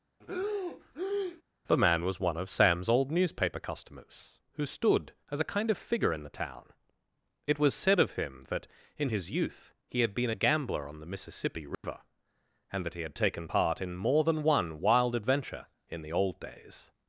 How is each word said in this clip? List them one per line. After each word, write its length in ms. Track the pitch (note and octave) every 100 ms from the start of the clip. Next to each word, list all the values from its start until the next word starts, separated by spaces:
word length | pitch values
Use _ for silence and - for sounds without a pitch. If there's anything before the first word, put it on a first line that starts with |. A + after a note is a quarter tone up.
| _ _ - G#3 G#4 G#4 F4+ B3+ _ C#4 F#4+ G4+ F#4 - _ _ -
The 100 | D#3+
man 280 | F#2+ E2
was 160 | F2+ F#2+
one 160 | F#2 E2
of 120 | F#2
Sam's 400 | - G2+ F2 F#2
old 220 | A#2+ C3+
newspaper 480 | E3 F3+ - F2+ -
customers 800 | - E2+ - C#2+ - - - - _
who 140 | - D3
stood 460 | - A3+ B2 D2+ _ _
as 80 | C#3+
a 100 | -
kind 180 | G3+ A3+
of 80 | G3
figure 360 | - A3+ A2
in 100 | D#2
the 80 | D2
town. 360 | - C#2+ B1 - - _ _ _ _ _ _
It 140 | - C#3+
was 160 | D3
said 240 | - - F#3+
of 160 | B2+
him 320 | - D2+ C2 C2+
that 200 | F2+ - - _ -
in 140 | C#3+
his 220 | G#2+ E2+
youth 420 | C#3+ D3+ - - _ _
he 120 | B2
had 120 | A#2
been 180 | G2+ A#2+
a 60 |
gambler 540 | G#2 A#2 D#3 A#2+ D#2+ C#2+
on 100 | D#2
the 80 | D#2
Mississippi 580 | F#2+ - - - E2+
River 360 | D2 D#2+ D#2+ - _ _ _ _ _ _ _
and 120 | G2
that 100 | E2+
he 60 | E2+
had 120 | D#2+
taken 320 | - G#2 -
part 380 | E2 G#2 F2 D#2+
in 120 | F#2
more 300 | F2+ G#2+ D3+
than 180 | D3+ D#3+
one 380 | D3+ C#3 E2+ D#2
wild 340 | F#2+ A#2+ B2
adventure 520 | A#2 G#2 C#3+ - C2 - _ _
in 100 | E2+
the 120 | D#2
old 280 | E2+ G2 F2+
days. 520 | D2 - - - - _